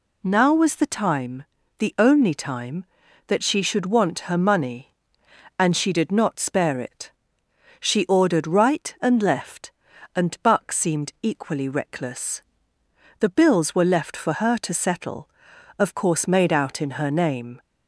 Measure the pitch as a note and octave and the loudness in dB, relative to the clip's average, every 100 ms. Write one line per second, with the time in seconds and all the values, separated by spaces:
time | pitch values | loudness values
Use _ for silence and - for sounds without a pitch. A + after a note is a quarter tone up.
0 | _ _ F#3 G3+ C4+ D#4+ D#4+ - - - | _ _ -2 4 4 4 2 0 -4 -2
1 | G3+ C#3+ B2 B2+ - _ _ _ G3 - | -2 -2 -4 -10 -16 _ _ _ -4 2
2 | B3+ D4 A3 C#3+ - B2 A#2+ D#3+ - _ | 4 6 4 0 -6 -8 -8 -10 -12 _
3 | _ _ _ B2 - G3+ F3+ G#3+ F#3 A#3 | _ _ _ -2 0 -2 0 -2 0 0
4 | F3+ - - F3 F#3 G3+ C3 A#2+ - _ | 0 -4 -4 0 2 2 0 -8 -18 _
5 | _ _ _ - - - F#3 E3+ G3+ E3+ | _ _ _ -20 -14 0 0 2 0 0
6 | D#3+ G3+ A3 - - G3 E3 C3 A#2+ _ | 0 0 0 -2 -4 0 0 -2 -8 _
7 | - _ _ _ _ _ _ _ - G#3+ | -20 _ _ _ _ _ _ _ -2 -2
8 | F#3 F#3+ F#3 E3+ D#3 F#3 A#3 D4+ - - | 2 2 4 0 0 2 2 0 -6 -4
9 | B3 B3 G3+ - - - - _ _ - | 0 2 2 0 -4 -20 -20 _ _ -20
10 | - - F3 - A#3 G#3+ - - E3+ D3+ | -8 -2 -2 0 2 2 0 -4 -2 -4
11 | D3 _ A3+ - - D3 C3+ C3+ - - | -6 _ -6 -6 -8 -6 -4 -4 -6 -10
12 | B2+ B2 - - _ _ _ _ _ _ | -10 -8 -8 -10 _ _ _ _ _ _
13 | _ _ G#3 - E4 G3 D3+ F#3 F3+ F3 | _ _ 0 4 4 4 2 2 2 2
14 | - - - - A3+ A#3 - E3+ - F3 | -2 -6 -4 -2 0 -2 -4 -4 -2 -4
15 | - - - _ _ - - - G3+ - | -8 -12 -16 _ _ -20 -20 -2 -2 0
16 | F#3 D#3+ - F#3 F3 D#3 C3+ - D3 B2+ | 0 0 2 2 2 2 -2 -6 -8 -4
17 | D3 D3+ E3 C3 A#2+ A#2+ _ _ | -2 0 -2 -2 -10 -18 _ _